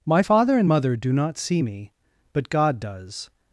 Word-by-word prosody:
My 165 +4 +3
father 225 +6 +4
and 190 -8 +3
mother 135 -6 +2
do 130 +3 -3
not 150 +3 -1
see 175 -2 -2
me, 105 -5 -7 0.4
but 145 -5 -4
God 150 -6 +1
does." 100 -2 -12
145 Hz, 185 wpm, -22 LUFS, 110-165 Hz, 0.4 s, father